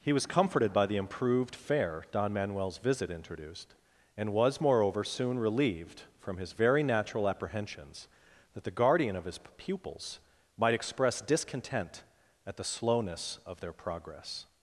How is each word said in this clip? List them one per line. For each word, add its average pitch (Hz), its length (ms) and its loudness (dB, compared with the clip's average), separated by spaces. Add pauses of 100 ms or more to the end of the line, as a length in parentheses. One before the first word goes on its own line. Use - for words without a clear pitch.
He 147 120 2
was 135 120 2
comforted 156 480 4
by 101 140 6
the 104 100 0
improved 123 580 0
fare 87 560 -2
Don 104 220 0
Manuel's 98 460 -2
visit 117 320 0
introduced; 80 640 -10 (420)
and 107 160 -2
was, 120 260 4
moreover, 107 440 4
soon 127 340 -2
relieved 110 680 0 (160)
from 95 180 -8
his 92 160 -8
very 123 280 4
natural 110 480 2
apprehensions 98 800 -6 (460)
that 104 100 -12
the 104 80 -4
guardian 120 460 4
of 87 80 -8
his 87 140 -8 (180)
pupils - 640 -8 (360)
might 117 180 4
express - 460 -2
discontent 117 840 -4 (440)
at 98 80 -10
the - 80 -10
slowness 113 840 -2
of 87 140 -12
their 85 140 -8
progress. 82 760 -10 (160)